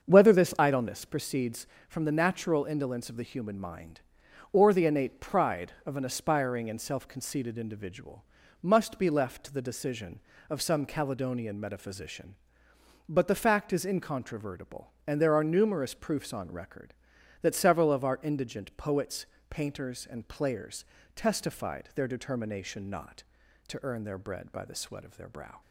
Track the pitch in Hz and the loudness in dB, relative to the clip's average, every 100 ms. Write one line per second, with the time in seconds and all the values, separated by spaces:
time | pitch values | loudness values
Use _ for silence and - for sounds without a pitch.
0 | - 190 208 185 175 - 147 135 113 104 | 10 10 12 8 6 4 4 4 -2 -8
1 | - 147 - 143 120 117 - - _ 170 | -8 -8 -4 -2 -2 -6 -16 -20 _ -4
2 | 151 151 175 185 - 156 147 151 135 123 | 0 2 2 0 0 0 0 -2 -2 -4
3 | 117 117 117 135 104 98 92 85 82 80 | -8 -10 -8 -8 -8 -8 -8 -10 -16 -20
4 | _ _ _ - - 196 208 190 165 147 | _ _ _ -20 0 8 8 8 4 4
5 | 127 - - 196 143 87 90 - - 139 | 0 -6 -2 2 2 0 -6 -10 -8 -6
6 | 131 - - 151 127 123 113 110 - 135 | -6 -4 0 2 2 -2 -4 -8 -6 -6
7 | - 135 - 143 120 117 113 104 98 98 | -6 -12 -6 -4 -4 -6 -8 -8 -10 -10
8 | 82 - _ _ _ _ 175 220 220 - | -16 -18 _ _ _ _ 4 4 4 -2
9 | 185 147 127 - - 139 123 113 143 113 | 2 2 0 -6 -10 -8 -6 -6 -6 -6
10 | 95 82 _ - - 151 - 156 135 160 | -10 -14 _ -20 -10 -6 0 0 0 -4
11 | 139 127 131 123 113 101 104 98 101 98 | -4 -2 -4 -4 -6 -6 -8 -8 -10 -12
12 | 80 - - 98 _ _ _ _ _ _ | -12 -14 -16 -20 _ _ _ _ _ _
13 | - 160 - 196 233 208 - 175 185 185 | 0 0 2 2 4 2 2 -2 0 -4
14 | - 135 117 113 104 90 - - - _ | -2 -6 -6 -10 -8 -10 -12 -14 -16 _
15 | - 147 160 151 156 175 220 180 127 - | -4 2 4 4 4 4 4 2 -4 -6
16 | - 147 - 110 87 87 92 - - _ | -4 -4 -4 -10 -8 -10 -12 -18 -20 _
17 | _ _ - - 165 165 190 165 160 139 | _ _ -20 0 0 4 6 6 4 4
18 | 131 131 156 147 123 110 95 - 151 143 | 0 -2 -2 -2 -4 -8 -12 -10 -2 -2
19 | 123 - - _ _ - 147 143 131 123 | -2 -10 -14 _ _ -6 -6 -4 -8 -10
20 | - 117 - - 143 110 - - - - | -12 -12 -12 -4 -2 -2 -8 -14 -16 -20
21 | _ - 226 - 160 - 98 69 - - | _ -2 -2 -2 -6 -6 -6 -8 -8 -4
22 | 127 123 - 123 110 101 95 110 98 92 | -4 -4 -4 -4 -4 -6 -8 -10 -8 -10
23 | - - - _ _ _ - - 139 117 | -10 -20 -20 _ _ _ -14 -8 -6 -6
24 | 104 95 104 90 90 - 95 - - 104 | -6 -8 -8 -8 -8 -12 -10 -10 -10 -12
25 | - - 90 - - - _ | -16 -18 -16 -14 -16 -18 _